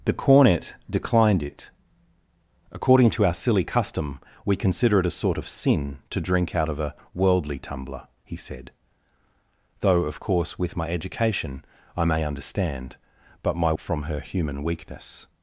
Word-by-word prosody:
The - - +2
cornet 135 - +5 0.2
declined 105 -7 +3
it. 70 - -11 1.0
'According 130 -3 +5
to 105 - +2
our 85 -2 +2
silly 100 0 +3
custom 70 -3 -2 0.3
we 100 - +2
consider 100 +3 +2
it 90 - 0
a 90 - 0
sort - - 0
of - - -6
sin 70 -2 +2
to - - -2
drink 90 -1 0
out 80 0 +1
of 75 -1 -5
a 75 -2 -4 0.2
"worldly" 90 -7 +1
tumbler,' 65 -1 -9 0.2
he - - -10
said. 65 0 -7 1.1
'Though, 90 -2 +4
of 75 -1 -6
course, 90 -5 -1
with 90 -1 -4
my 80 0 -2
education 90 - -3 0.3
I 85 - +2
may 80 -1 +1
understand, 70 - -4 0.5
but 80 - -1
my 80 -2 +2
from 80 -1 -4
her 75 0 -4
human 75 -5 -4
weakness...' 85 +2 -6
85 Hz, 155 wpm, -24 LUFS, 75-95 Hz, 1.1 s, cornet